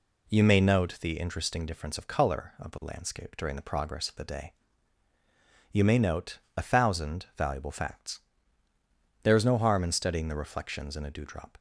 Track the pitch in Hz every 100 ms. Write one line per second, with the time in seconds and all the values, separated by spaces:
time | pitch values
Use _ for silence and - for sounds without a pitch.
0 | _ _ _ 107 107 98 95 98 90 -
1 | 85 80 87 82 - 87 80 82 76 -
2 | - - 127 78 - - 90 - - -
3 | - - - - 78 69 - 76 76 -
4 | - - 71 71 - _ _ _ _ _
5 | _ _ _ _ _ _ _ 104 101 123
6 | 98 82 - - _ - - 127 117 85
7 | 76 85 - - 73 67 73 - 76 -
8 | - - _ _ _ _ _ _ _ _
9 | _ _ 110 110 117 120 113 101 87 -
10 | 90 85 80 73 73 - - - 71 73
11 | 73 76 73 - - _